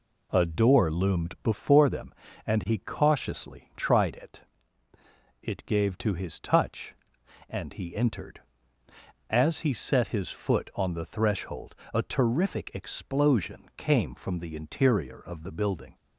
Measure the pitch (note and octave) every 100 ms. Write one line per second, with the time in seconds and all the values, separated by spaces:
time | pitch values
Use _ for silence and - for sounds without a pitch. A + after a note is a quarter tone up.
0 | _ _ _ F#2+ E2+ D#2+ A#2 C#3 E2+ E2
1 | G2 F2+ E2+ - - G#2 - C#3+ C#3+ D#2
2 | - _ - - - G#2+ - A2 - -
3 | D3 D3 - E2 - - _ - - A#2
4 | F#2 - - - _ _ _ _ _ _
5 | _ _ _ _ - G2 - G#2 G2+ F#2
6 | A2 F2+ F2+ - - E3 A2+ - - _
7 | _ _ _ - - A2 E2+ - F2 G2
8 | A#2 - - - _ _ _ _ _ -
9 | - _ _ A#2 D3 E3 D#3 A#2+ - C3+
10 | A#2 G#2+ F2+ - - A#2 - - F#2 E2
11 | - - G#2+ G2+ - B1+ A#1 - - A2+
12 | - - A#2 B2+ F#3+ - - G2 - -
13 | - C#3 D3 A#2+ - - - - - C#3
14 | D2+ - - F2+ E2 D2+ D2+ - C3 G#2+
15 | D2 - - E2 E2 E2 G#2 F2+ C2 _
16 | _